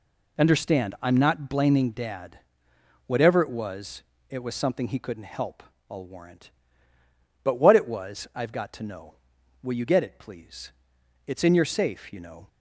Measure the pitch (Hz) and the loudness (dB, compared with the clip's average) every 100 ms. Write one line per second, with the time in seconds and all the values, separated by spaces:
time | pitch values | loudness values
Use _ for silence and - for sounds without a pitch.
0 | _ _ _ - 156 156 - 147 104 - | _ _ _ 2 4 4 2 0 0 -6
1 | 127 127 143 165 139 139 143 139 127 107 | 0 4 2 0 -6 0 4 4 2 -4
2 | 117 95 90 - _ _ _ _ _ _ | -10 -10 -14 -20 _ _ _ _ _ _
3 | - 127 160 180 156 117 107 95 101 - | -4 6 6 6 2 -4 -6 -8 -12 -18
4 | _ _ _ 131 123 - 139 123 120 127 | _ _ _ -10 -8 -4 -4 -2 -6 -6
5 | - 110 101 - 107 - - _ _ 101 | -8 -10 -10 -8 -10 -10 -20 _ _ -14
6 | 90 92 85 87 - _ _ _ _ _ | -14 -16 -18 -20 -20 _ _ _ _ _
7 | _ _ _ _ - 123 156 220 117 107 | _ _ _ _ -4 6 6 6 4 -8
8 | 95 101 - - 117 117 104 - 107 90 | -8 -12 -14 -8 -8 -8 -10 -10 -10 -10
9 | 80 _ _ _ _ _ 127 120 117 180 | -16 _ _ _ _ _ -6 -6 2 2
10 | 113 _ - 90 - - - _ _ _ | 0 _ -18 -18 -18 -20 -20 _ _ _
11 | _ _ - 135 170 175 160 - 170 87 | _ _ -10 0 4 4 2 0 -2 -4
12 | - 98 87 82 98 _ | -14 -16 -16 -18 -20 _